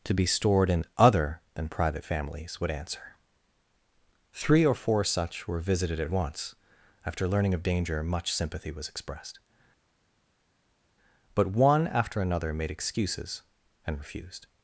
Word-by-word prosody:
To 110 - 0
be 95 -1 +2
stored 95 0 +4
in 85 -2 +1
other 85 -9 +6
than 80 -1 -6
private 80 -2 -2
families 75 +1 -6
would 85 -2 -2
answer. 75 - -9 1.2
Three 155 +2 +5
or 145 - +6
four 110 -3 +1
such 85 -2 -2
were 85 -1 -3
visited 90 -2 -1
at 80 - -3
once; 90 -5 -3 0.5
after 95 - -3
learning 100 0 +2
of 85 -2 -3
danger 85 -4 -1
much 85 +1 -2
sympathy - - -4
was - - -8
expressed, - - -11 1.9
but 100 -2 +3
one 140 - +5
after 115 -5 -1
another 85 -4 -2
made 80 0 -4
excuses - - -3 0.4
and 75 - -4
refused. 75 - -13
90 Hz, 140 wpm, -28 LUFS, 80-100 Hz, 1.9 s, other